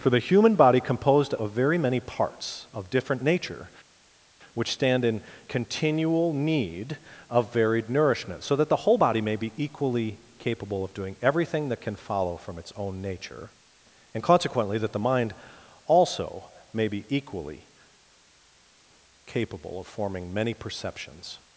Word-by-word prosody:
For 135 - +4
the 125 - +5
human 200 - +6
body 125 -9 +8
composed 140 +2 +3
of 105 -2 -5
very 130 +9 +2
many 125 -6 +1
parts - - -5
of 100 -4 -10
different 130 +2 -1
nature, 170 +4 -1 0.8
which 115 - -2
stand 125 -3 +2
in 110 -3 0 0.3
continual 155 +6 0
need 140 - -2 0.3
of 120 -1 +1
varied 115 -1 +2
nourishment, 145 +4 +1
so 140 - +1
that 155 0 +3
the - - +4
whole 225 +4 +4
body 110 - +3
may 110 0 -1
be 110 +1 -6
equally 130 -8 -3 0.2
capable 100 -5 -4
of 95 - -10
doing 95 -1 -8
everything 150 +2 +1
that 115 - -4
can 115 - -6
follow 95 -4 -3
from 85 +1 -13
its 85 - -14
own 100 -3 -7
nature, 95 -2 -10 0.6
and 110 - -6
consequently 120 - +3
that 110 - -3
the - - -3
mind 120 0 +1 0.5
also - - +2 0.2
may 110 -1 +1
be 100 -1 -7
equally 140 0 -6 1.6
capable - - -6
of - - -14
forming 95 -3 -7
many 110 +2 -1
perceptions. - - -10
120 Hz, 145 wpm, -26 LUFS, 105-145 Hz, 1.6 s, body